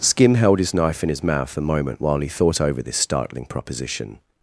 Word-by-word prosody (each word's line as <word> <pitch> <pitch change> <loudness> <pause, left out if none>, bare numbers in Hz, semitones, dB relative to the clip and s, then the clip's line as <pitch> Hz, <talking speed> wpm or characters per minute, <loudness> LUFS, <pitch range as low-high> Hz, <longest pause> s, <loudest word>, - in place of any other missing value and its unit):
Skim 125 -1 +7
held 105 -5 +5
his 95 0 -1
knife 80 -2 0
in 80 - 0
his 70 -3 -4
mouth 75 -6 -2
a 75 - -4
moment 75 -3 -2
while 75 -1 0
he 70 - -3
thought 85 +2 +1
over 70 -4 -1
this - - -5
startling 60 - -1
proposition. 65 +1 -8
75 Hz, 215 wpm, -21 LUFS, 70-90 Hz, -, Skim